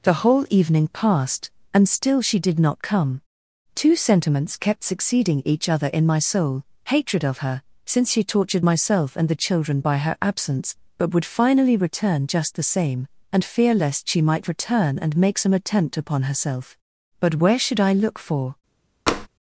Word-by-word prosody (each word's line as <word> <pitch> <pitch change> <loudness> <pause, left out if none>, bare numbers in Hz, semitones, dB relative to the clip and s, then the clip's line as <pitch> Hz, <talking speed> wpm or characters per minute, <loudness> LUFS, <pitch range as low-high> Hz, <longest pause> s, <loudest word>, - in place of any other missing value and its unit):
The 180 -5 +2
whole 260 +5 +4
evening 160 -6 +3
passed, 160 -8 -1 0.2
and 200 0 +7
still 270 +5 +1
she 215 -1 +2
did 175 -1 -1
not 155 -3 +1
come. 145 -10 -1 0.5
Two 315 +3 +4
sentiments 165 - +1
kept 210 +1 -2
succeeding 185 - 0
each 150 +3 -1
other 155 -3 0
in 155 +3 +1
my 160 -1 +2
soul, 150 -4 0 0.2
hatred 250 - 0
of 135 -2 -3
her, 130 -1 -5 0.2
since 250 -1 +1
she 220 - +2
tortured 195 -4 -1
myself 170 -3 +1
and 165 -1 0
the 165 - -1
children 155 -4 -1
by 145 0 0
her 160 +3 -2
absence, 175 -9 -3 0.2
but 175 +1 -2
would 170 -1 +2
finally 255 0 +3
return 175 -5 -1
just 160 0 -2
the 165 -1 0
same, 140 -9 -2 0.2
and 190 -2 +1
fear 235 +3 +2
lest 150 -9 -1
she 170 - +2
might 155 +3 0
return 170 - -1
and 155 -1 -3
make 195 +4 +2
some 195 -2 +2
attempt 190 -4 -1
upon 145 -3 -3
herself. 135 -1 -4 0.4
But 170 -3 +1
where 190 +10 +4
should 250 -3 0
I 195 -1 +4
look 215 +3 0
for 135 -3 -5
170 Hz, 175 wpm, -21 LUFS, 150-205 Hz, 0.5 s, and